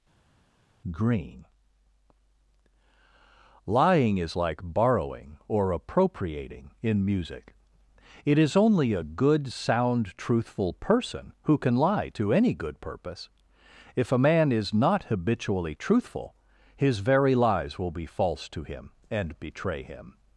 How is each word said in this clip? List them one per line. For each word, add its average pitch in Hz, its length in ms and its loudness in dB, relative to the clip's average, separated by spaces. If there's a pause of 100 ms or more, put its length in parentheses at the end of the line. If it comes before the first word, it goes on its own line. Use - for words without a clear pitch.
(920)
green 85 540 -2 (2250)
Lying 127 520 4
is 85 180 -4
like 85 280 -2
borrowing 80 760 -2 (120)
or 101 220 2
appropriating 80 1000 -4 (100)
in 107 220 2
music. 92 500 -4 (720)
It 147 140 2
is 156 180 2
only 190 380 4
a 87 100 -2
good, 127 500 0
sound, 120 680 -2
truthful 113 560 -2
person - 600 -2 (100)
who 151 140 2
can 120 200 0
lie 143 380 0
to 104 180 0
any 202 220 4
good 76 260 -8
purpose; - 480 -12 (680)
if 131 160 -2
a 127 80 2
man 156 320 4
is 110 220 0
not 147 320 2
habitually 90 720 -2
truthful - 580 -2 (400)
his 135 240 0
very 135 360 4
lies 98 440 2
will 90 140 -4
be 82 140 -6
false 87 420 -2
to 78 160 -10
him 67 260 -12 (180)
and 92 300 -6
betray 78 440 -8
him. - 340 -16 (200)